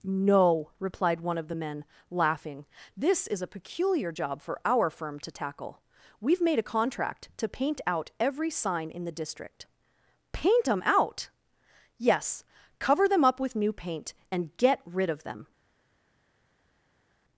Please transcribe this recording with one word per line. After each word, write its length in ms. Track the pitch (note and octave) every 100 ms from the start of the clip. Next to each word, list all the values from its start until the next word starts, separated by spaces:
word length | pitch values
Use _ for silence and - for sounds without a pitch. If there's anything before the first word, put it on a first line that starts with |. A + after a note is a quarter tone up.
"No," 680 | F#3+ F#3+ G3 G3 F3+ E3 D3+ _
replied 420 | F#3+ - F3+ E3+
one 160 | E3+ E3+
of 100 | D#3
the 80 |
men, 300 | E3 D#3 D3 D3 - _
laughing. 540 | F3 D#3 D#3+ D#3 C#3 D3+ - - -
"This 320 | D4 F#4 -
is 140 | F#3
a 120 | F3+
peculiar 600 | F#3+ - - F#4+ F4+ F3
job 320 | D#3+ C#3+ C#3+
for 160 | - -
our 280 | G3 A#3+ E3+
firm 260 | - D#3 D3
to 140 | -
tackle. 500 | - C#3+ - A#2 - _ _ - _
We've 200 | A3 F#4
made 180 | E4+ C#4+
a 100 | G#3+
contract 600 | A3 A#3+ - D3 - - -
to 100 | G#3+
paint 340 | - C4+ D4 -
out 240 | E3+ - _
every 320 | B3+ C4+ D#4+
sign 400 | - G3+ E3+ D#3+
in 140 | - E3+
the 120 | D#3+
district." 480 | D#3 - - _ - _ _ _ _ _ _
"Paint 380 | - F4+ A#4+ E4+
'em 140 | G3
out!" 460 | - G4 - - - _ _ _ _ _ _ _
"Yes, 480 | A#3 D#3+ - - _ _ _ _
cover 300 | - D4 F#4+
them 160 | F#4+
up 160 | C4 B3+
with 160 | C4 A3
new 160 | G#3
paint, 400 | G#3+ F3 E3 - - _
and 240 | F3+ E3 -
get 240 | B3+ C#4
rid 240 | - F3+ F#3
of 160 | D3+
them." 220 | - A#2+ - _ _ _ _ _ _ _ _ _ _ _ _ _ _ _ _ _ _